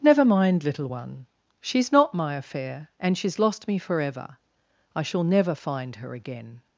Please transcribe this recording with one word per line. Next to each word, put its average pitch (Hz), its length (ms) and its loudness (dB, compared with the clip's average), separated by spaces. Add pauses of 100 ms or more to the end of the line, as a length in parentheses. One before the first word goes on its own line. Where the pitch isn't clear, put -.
"Never 285 240 6
mind, 190 380 4
little 143 240 -4
one. 127 400 -10 (340)
She's 254 320 -2
not 285 240 4
my 151 220 -2
affair, 135 540 -8 (100)
and 185 180 0
she's 185 200 -4
lost 214 280 0
me 202 120 -2
forever. 143 600 -4 (560)
I 156 80 -2
shall 175 220 -2
never 180 300 2
find 127 420 -8
her 123 180 -12
again." 117 460 -12 (160)